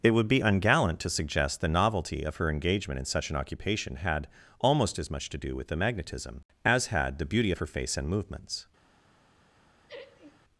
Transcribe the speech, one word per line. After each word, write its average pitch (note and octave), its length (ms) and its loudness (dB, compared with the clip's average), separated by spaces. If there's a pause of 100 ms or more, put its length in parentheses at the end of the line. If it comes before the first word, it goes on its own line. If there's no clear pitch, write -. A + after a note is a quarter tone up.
It A#2 80 8
would A2+ 160 4
be B2+ 120 4
ungallant G#2 600 4
to - 100 -6
suggest D2 500 -2
the - 80 -2
novelty E2+ 560 2
of D2+ 140 -6
her E2 120 0
engagement D#2 500 0
in C2+ 60 -6
such - 260 -4
an D#2 60 -2
occupation - 600 -4
had D2+ 320 -2 (320)
almost B2+ 360 4
as D#2 140 -8
much C#2 200 -8
to D#2 60 -8
do C2+ 200 -6
with C2 100 -8
the - 80 -4
magnetism E2 720 -4 (200)
as B2 220 4
had C2+ 320 0
the F2 60 -2
beauty G2+ 260 0
of E2+ 100 0
her E2 100 -4
face - 300 -6
and C#2+ 120 -4
movements. - 580 -6 (1900)